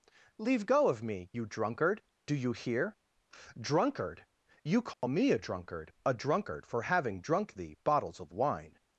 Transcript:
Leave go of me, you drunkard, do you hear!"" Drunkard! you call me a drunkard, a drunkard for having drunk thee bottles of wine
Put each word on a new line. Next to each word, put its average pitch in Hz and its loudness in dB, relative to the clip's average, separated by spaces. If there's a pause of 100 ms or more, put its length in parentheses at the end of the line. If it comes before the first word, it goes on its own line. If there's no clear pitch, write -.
(380)
Leave 233 2
go 277 6
of 120 2
me, 98 -4
you 120 -4
drunkard, 117 0 (240)
do - -2
you 127 0
hear!"" 131 -2 (600)
Drunkard! 139 0 (380)
you 202 2
call - -6
me 196 2
a 131 4
drunkard, 87 -6 (140)
a 139 2
drunkard 135 -2
for 117 -2
having 120 0
drunk 170 -2
thee 80 -10
bottles 117 0
of 80 -14
wine 87 -2 (180)